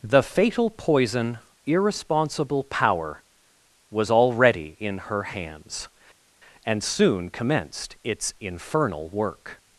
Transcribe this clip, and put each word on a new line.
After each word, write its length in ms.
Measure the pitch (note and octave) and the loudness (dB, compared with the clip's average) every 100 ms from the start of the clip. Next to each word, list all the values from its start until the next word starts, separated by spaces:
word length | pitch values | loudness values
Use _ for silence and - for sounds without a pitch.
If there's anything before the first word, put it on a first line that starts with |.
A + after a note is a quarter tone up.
The 200 | A2 C3+ | 6 4
fatal 480 | B2+ - A3 A3 A#3 | 6 2 2 2 -2
poison 680 | - - C#3+ A#2+ A#2+ A#2 A#2 - _ | -2 2 2 2 0 -4 -6 -14 _
irresponsible 1000 | - E3+ G#3 - - D#3 D#3 - C3+ C#3+ | -2 2 2 -2 -2 0 0 -4 -2 -2
power 580 | - - B2 F2 D#2 D2 _ _ _ _ _ _ _ | -4 0 2 2 -2 -10 _ _ _ _ _ _ _
was 220 | G#2+ G#2+ | -2 2
already 640 | A#2 B2 A#2 B2 F#2+ D#2 D#2+ | 4 4 6 4 4 -8 -8
in 180 | G#2 F#2+ | -8 -6
her 240 | - G#2 | -6 -6
hands, 640 | G2 G2 E2+ D#2 - - - _ - _ _ _ - - - | -6 -8 -10 -12 -12 -12 -12 _ -20 _ _ _ -20 -10 -4
and 160 | G#2+ | -2
soon 460 | - - G3+ G2 F2+ | -2 2 2 2 -4
commenced 680 | - A#2+ D3+ C#2+ - - - | -4 -2 -2 -4 -12 -14 -10
its 320 | A#2 G#2 - - | -8 -6 -6 -8
infernal 680 | G#2 E2+ - D#3 C3+ D2+ D#2+ | -12 -10 -4 0 0 -2 -6
work. 520 | G2+ G#2 - - - _ | -2 -4 -4 -18 -20 _